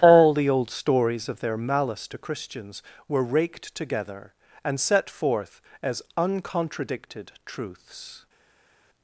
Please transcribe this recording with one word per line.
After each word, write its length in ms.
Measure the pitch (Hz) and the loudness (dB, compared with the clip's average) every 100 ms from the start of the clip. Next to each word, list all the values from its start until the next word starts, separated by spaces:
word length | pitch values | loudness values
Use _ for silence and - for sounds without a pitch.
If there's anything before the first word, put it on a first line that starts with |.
All 320 | 170 170 156 | 10 10 8
the 160 | 147 139 | 4 2
old 220 | 131 120 | 2 0
stories 580 | - - 131 117 117 - | -4 0 2 2 -2 -8
of 120 | 117 | -6
their 160 | 117 110 | -6 -4
malice 500 | 120 139 135 104 - | -2 -2 -2 -6 -12
to 100 | - | -14
Christians 640 | - 151 - 127 101 98 - - - | -10 -10 -10 -14 -14 -18 -20 -20 -4
were 160 | 143 | -2
raked 520 | 120 143 170 - - | 2 0 0 -8 -16
together 580 | - 143 117 101 98 98 _ _ - | -12 -6 -6 -6 -12 -16 _ _ -10
and 160 | 147 139 | -6 -4
set 320 | - 202 - | 0 0 -2
forth 500 | - 151 113 95 _ _ - | -4 -2 -2 -4 _ _ -10
as 200 | 139 120 - - | -8 -8 -8 -4
uncontradicted 1200 | 180 196 - 180 165 - 127 123 - 110 98 - - | -4 -4 -4 -4 -4 -8 -8 -10 -12 -16 -16 -20 -16
truths. 800 | - 104 90 _ - - - _ _ _ _ _ _ _ _ | -12 -12 -12 _ -20 -20 -20 _ _ _ _ _ _ _ _